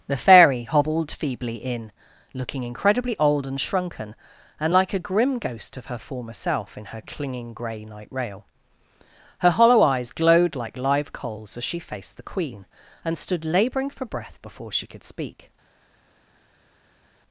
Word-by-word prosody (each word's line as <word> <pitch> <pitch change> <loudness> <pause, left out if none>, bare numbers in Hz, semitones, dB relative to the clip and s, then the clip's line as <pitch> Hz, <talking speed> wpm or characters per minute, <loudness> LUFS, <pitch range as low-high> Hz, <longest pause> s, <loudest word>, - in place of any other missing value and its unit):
The 140 - -1
Fairy 160 -8 +9
hobbled 155 +4 0
feebly 125 -5 -5
in, 115 -2 -6 0.4
looking 130 0 -5
incredibly 205 - 0
old 145 -2 +2
and 135 0 -5
shrunken, 170 - -3 0.4
and 160 +3 0
like 185 +1 +3
a 195 - 0
grim 220 +8 0
ghost 120 - -5
of 125 - -12
her 120 -2 -7
former 120 -1 -9
self 140 - -1
in 105 - -11
her 110 +2 -11
clinging 125 -4 -8
grey 115 -1 -8
night 105 -1 -15
rail. 105 -7 -6 0.9
Her 180 - +5
hollow 230 +5 +7
eyes 125 -3 +3
glowed 165 +1 +4
like 120 -3 -7
live 140 +3 0
coals 110 0 -8
as 120 - -7
she 170 - -1
faced 105 - -4
the - - -16
Queen, 130 - -6 0.4
and 165 0 -1
stood 175 -4 0
labouring 240 +11 +1
for 270 -1 -9
breath - - -10
before - - -14
she - - 0
could - - -17
speak. - - -4
140 Hz, 160 wpm, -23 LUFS, 120-175 Hz, 0.9 s, Fairy